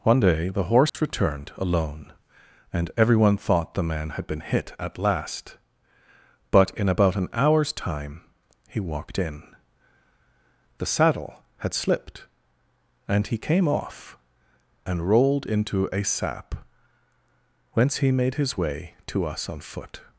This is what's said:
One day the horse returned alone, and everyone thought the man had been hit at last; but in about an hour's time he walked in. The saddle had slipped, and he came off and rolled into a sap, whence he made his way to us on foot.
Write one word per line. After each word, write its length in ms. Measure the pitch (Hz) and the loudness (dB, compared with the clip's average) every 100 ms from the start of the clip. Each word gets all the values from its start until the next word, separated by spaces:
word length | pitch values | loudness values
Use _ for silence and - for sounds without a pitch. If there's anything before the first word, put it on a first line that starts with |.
One 160 | 110 127 | 4 6
day 300 | 101 80 90 | 6 4 0
the 240 | 98 90 | -2 2
horse 300 | 117 151 - | 4 4 0
returned 500 | 151 - 90 71 71 - | -4 0 0 -2 -12 -6
alone, 560 | 92 87 78 76 - - _ _ - _ _ | 0 0 0 -6 -16 -20 _ _ -20 _ _
and 200 | 87 85 | -2 -2
everyone 400 | - 110 113 107 | 2 4 6 6
thought 380 | 101 - 90 80 | 4 2 0 0
the 160 | - 82 | -4 -2
man 220 | 78 78 | -2 -4
had 160 | - - | -8 -6
been 140 | 80 | -8
hit 320 | - 113 - - | -2 -4 -4 -10
at 220 | 87 - | -10 -2
last; 580 | 101 85 - - - - _ _ _ _ _ _ _ _ _ | -2 -2 -4 -12 -14 -20 _ _ _ _ _ _ _ _ _
but 180 | 98 95 - | 4 4 2
in 100 | 98 | 0
about 280 | 92 98 | 4 2
an 140 | 95 92 | 2 -4
hour's 380 | - 143 156 151 | 0 2 2 0
time 500 | - - 76 73 76 _ _ _ _ _ | -6 -6 -6 -6 -12 _ _ _ _ _
he 100 | 113 | -6
walked 380 | 90 76 - - | -4 -6 -6 -4
in. 240 | 85 73 - - _ _ _ _ _ _ _ _ _ _ _ _ | -4 -6 -16 -20 _ _ _ _ _ _ _ _ _ _ _ _
The 80 | |
saddle 560 | - - 160 127 73 - _ _ | -6 2 2 2 -8 -14 _ _
had 160 | 98 | -6
slipped, 540 | - - 180 - - - _ _ _ _ _ _ _ - | -4 0 -2 -2 -20 -20 _ _ _ _ _ _ _ 0
and 180 | 101 | 0
he 140 | 104 113 | 0 -4
came 280 | - 175 165 | 0 2 2
off 520 | 135 - - - - _ _ _ _ _ _ | 0 -4 -16 -20 -20 _ _ _ _ _ _
and 240 | - 87 87 | -4 -2 4
rolled 380 | 113 135 143 135 | 4 4 0 0
into 420 | 107 107 98 92 | -2 0 -2 0
a 120 | 101 | -2
sap, 500 | 101 - 85 52 - - - _ _ _ _ _ _ _ _ _ _ | -4 -4 -4 -6 -10 -12 -12 _ _ _ _ _ _ _ _ _ _
whence 240 | - 135 - | 0 0 2
he 140 | 135 | 0
made 240 | 131 127 | 2 0
his 240 | 139 139 - | 0 -4 -2
way 380 | 80 73 82 _ - | -4 -4 -10 _ -6
to 180 | 101 | -2
us 240 | 82 73 - | -2 -4 -8
on 120 | 78 | -10
foot. 400 | - - - - - | -10 -12 -12 -18 -20